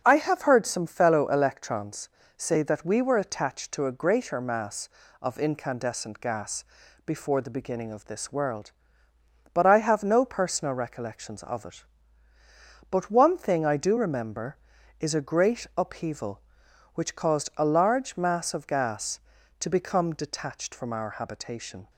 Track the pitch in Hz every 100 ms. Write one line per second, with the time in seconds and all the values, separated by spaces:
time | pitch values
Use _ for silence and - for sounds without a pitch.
0 | - 294 320 370 - 247 - 180 170 -
1 | 170 156 139 143 139 - - 113 104 -
2 | - _ _ _ - 160 143 151 165 220
3 | 262 240 185 - 139 - - - 143 131
4 | 165 233 - 127 123 117 104 - - _
5 | - _ 127 123 151 147 147 123 127 113
6 | 113 104 123 110 101 - - _ - _
7 | - 156 - 139 123 127 - 120 113 107
8 | - 107 - 135 139 107 - _ _ _
9 | _ _ _ _ _ - 180 214 226 214
10 | 202 233 262 - 180 - 147 127 120 -
11 | 113 - - 104 - 117 90 - _ _
12 | _ _ _ _ _ - - - - 190
13 | - 220 302 359 - 170 156 147 180 226
14 | 202 131 110 107 117 - _ _ - _
15 | 160 156 139 160 196 233 - - 180 -
16 | 160 143 107 98 _ _ _ _ _ -
17 | 160 - 165 151 - - 151 160 196 254
18 | 262 - 175 175 - 160 - 139 120 104
19 | - - _ _ _ _ 175 185 - 190
20 | 170 156 147 - 139 - - - 123 113
21 | 107 - 113 107 - 117 - 98 -